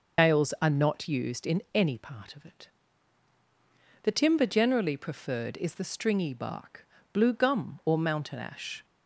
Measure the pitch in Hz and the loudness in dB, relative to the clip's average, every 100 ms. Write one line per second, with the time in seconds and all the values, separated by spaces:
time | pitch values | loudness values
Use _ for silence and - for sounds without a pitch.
0 | _ - 165 151 143 - 160 143 147 - | _ 4 4 4 2 0 0 2 0 0
1 | - 139 123 120 - 170 - 214 170 117 | -6 -4 -4 -6 -4 -4 -2 0 0 -2
2 | - 120 - 147 156 _ - _ _ _ | -10 -16 -16 -20 -20 _ -20 _ _ _
3 | _ _ _ _ _ _ _ _ _ _ | _ _ _ _ _ _ _ _ _ _
4 | - - 302 320 233 214 233 254 175 143 | -4 2 2 4 2 2 2 2 0 -4
5 | - 143 - 120 117 - 170 - 190 - | -8 -8 -4 -4 -4 -4 -6 -6 -10 -4
6 | 220 202 160 120 113 - - - _ _ | -2 0 -2 -4 -8 -8 -14 -20 _ _
7 | _ 202 240 240 254 262 135 135 - 160 | _ 2 4 4 2 2 -4 -4 0 2
8 | 165 156 147 123 120 - - - _ _ | 2 -2 -4 -8 -10 -12 -14 -14 _ _